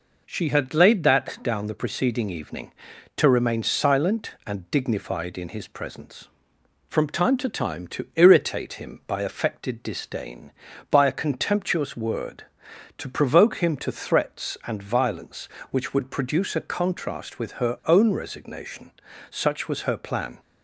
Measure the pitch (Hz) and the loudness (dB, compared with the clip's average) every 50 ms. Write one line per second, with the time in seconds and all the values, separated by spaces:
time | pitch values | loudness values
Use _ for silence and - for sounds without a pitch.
0 | _ _ _ _ _ - - - 175 143 123 147 131 131 - 156 175 208 233 190 | _ _ _ _ _ -12 -6 -4 -2 2 2 2 0 2 4 6 6 6 6 6
1 | 147 143 131 135 131 - - - - 120 113 104 101 104 107 _ - 110 - - | 4 4 4 4 2 -4 -12 -4 -2 -2 -2 -2 -2 -4 -4 _ -4 -4 -2 0
2 | 135 123 110 120 110 101 87 80 76 - - 67 58 - _ _ - - - - | 0 0 0 0 -2 -2 -4 -6 -8 -8 -10 -10 -10 -12 _ _ -20 -20 -20 -20
3 | - - _ - - 139 127 123 120 120 117 113 110 - - - - 143 139 139 | -20 -14 _ 2 4 6 6 6 4 2 0 0 -2 -2 -2 2 2 4 4 4
4 | 151 185 220 220 220 - - _ _ - 101 95 90 _ - 143 127 131 110 95 | 2 2 0 -2 -4 -10 -18 _ _ -6 -6 -6 -4 _ -2 0 0 0 -2 -2
5 | - - 95 82 85 90 90 92 87 82 - 110 101 - _ - 85 76 - - | -2 -4 -4 -4 -4 -6 -6 -8 -8 -8 -8 -10 -10 -10 _ -10 -10 -10 -10 -14
6 | - - - - - _ _ _ _ _ _ _ _ _ _ _ _ _ - 160 | -16 -18 -20 -20 -20 _ _ _ _ _ _ _ _ _ _ _ _ _ 0 0
7 | 156 147 - - 175 214 277 254 - 233 - - 127 92 78 80 90 - - - | 0 0 0 0 2 2 2 2 0 -6 -4 -2 -4 -4 -4 -6 -8 -10 -8 -10
8 | - _ _ - 170 190 185 147 - - - - - - - - - - - - | -10 _ _ 6 8 8 8 6 4 -2 -6 -6 -8 -8 -10 -12 -12 -12 -12 -16
9 | _ - 98 98 101 95 - - - 156 - _ - 135 117 113 _ 110 101 - | _ -6 -4 -4 -4 -4 -4 -2 -4 -4 -4 _ -6 -6 -6 -6 _ -8 -8 -8
10 | - _ - 82 65 60 62 58 - 73 _ _ - - - - - _ - 143 | -10 _ -8 -8 -8 -10 -12 -14 -18 -20 _ _ -20 -20 -20 -20 -4 _ 6 6
11 | 143 135 127 - - 151 131 - - - 208 208 - - - 165 143 - - 120 | 6 6 2 0 -2 -2 -2 -2 0 0 0 0 0 -2 -2 -2 -2 -4 -4 -4
12 | 110 113 107 76 62 57 - - - _ _ _ _ - - - - - - - | -2 -2 -2 -2 -4 -6 -10 -14 -20 _ _ _ _ -20 -20 -20 -20 -20 -16 -12
13 | - 131 127 - 147 123 131 165 208 240 - - 175 170 151 - - 131 - - | -12 -8 0 0 2 6 8 6 6 6 4 0 0 0 0 0 -4 -6 -6 -6
14 | - - 170 143 - - _ - - - - - - - 113 101 98 101 113 123 | -2 2 2 2 2 0 _ -12 -10 -10 -10 -10 -6 -6 -6 -6 -4 0 2 2
15 | 131 113 92 82 - - - - - - - - - - - 131 127 - - 135 | 2 2 -2 -4 -10 -14 -16 -16 -16 -16 -16 -18 -12 -4 -4 -4 -4 0 -2 -2
16 | 131 131 - - 135 127 143 165 196 - - 160 - - - - 175 185 180 - | -2 -2 -4 -6 -4 0 -2 -2 -2 -2 -4 -6 -6 -4 -4 -2 0 0 -2 -2
17 | - - 82 76 - - - - 117 101 - - 127 117 123 - _ - 170 196 | -4 -6 -6 -6 -10 -12 -8 -8 -8 -8 -2 -2 -2 -2 -2 -2 _ 4 6 6
18 | 233 226 175 98 80 - - - - - 69 69 - - - - - 87 _ _ | 6 4 2 0 -4 -8 -12 -14 -12 -12 -12 -10 -10 -12 -14 -14 -16 -20 _ _
19 | _ - - - - - - - - 151 147 - - - 147 - - - 117 - | _ -20 -20 -20 -20 -14 -10 0 0 0 0 0 -6 -6 -6 -2 -2 -2 -2 -2
20 | - - 127 110 78 60 64 - _ _ _ _ | -4 -4 -4 -4 -4 -6 -10 -16 _ _ _ _